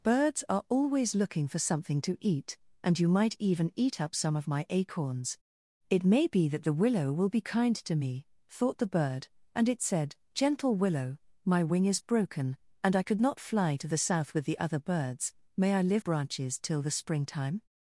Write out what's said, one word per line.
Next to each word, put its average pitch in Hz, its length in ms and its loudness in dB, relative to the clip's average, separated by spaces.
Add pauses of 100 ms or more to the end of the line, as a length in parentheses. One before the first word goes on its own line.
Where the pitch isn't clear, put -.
Birds 277 460 2
are 196 180 0
always 269 460 0
looking 185 340 0
for 160 120 -6
something 147 420 -2
to 180 180 -4
eat, 165 380 -2 (260)
and 175 160 2
you 170 80 4
might 202 300 4
even 170 380 0
eat 247 260 -2
up 151 140 -4
some 156 200 0
of 147 120 -4
my 147 240 -2
acorns." 139 680 -4 (540)
"It 185 120 2
may 226 220 6
be 180 220 2
that 151 160 -4
the 156 100 2
willow 165 400 2
will 185 160 0
be 220 300 -2
kind 240 160 2
to - 200 -4
me," 135 300 -2 (240)
thought - 300 -2
the 196 200 0
bird, 135 280 -2 (260)
and 233 160 2
it 247 100 -2
said, 151 360 -2 (180)
"Gentle 277 400 0
willow, 151 460 -2 (260)
my 180 180 4
wing 175 220 2
is 196 160 0
broken, 151 560 -2 (260)
and 190 120 2
I 190 80 2
could 208 180 0
not 269 180 0
fly 175 380 0
to 156 100 -8
the 156 160 -2
south 165 300 -2
with 151 120 0
the 156 120 -2
other 160 220 -2
birds. 139 560 -4 (200)
May 196 200 2
I 190 80 2
live 196 200 2
branches 143 580 -2
till 151 240 -2
the 147 100 -2
springtime?" 147 680 -4 (220)